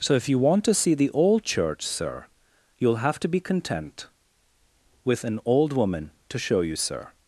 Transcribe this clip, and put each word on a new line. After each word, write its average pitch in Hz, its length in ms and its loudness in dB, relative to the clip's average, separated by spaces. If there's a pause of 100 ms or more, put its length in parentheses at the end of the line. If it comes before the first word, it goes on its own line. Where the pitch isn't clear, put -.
So - 140 2
if 123 120 0
you 131 120 2
want 165 260 2
to 226 80 4
see 170 220 2
the 139 160 2
old 196 320 2
church, 80 420 -2
sir, 65 400 -6 (520)
you'll 113 260 2
have 147 160 0
to - 80 -2
be 175 140 0
content 90 680 -4 (960)
with 123 220 -2
an 110 180 -6
old 143 300 2
woman 90 380 -2 (180)
to 127 100 -6
show 98 220 0
you, 80 160 -2
sir." - 340 -8 (160)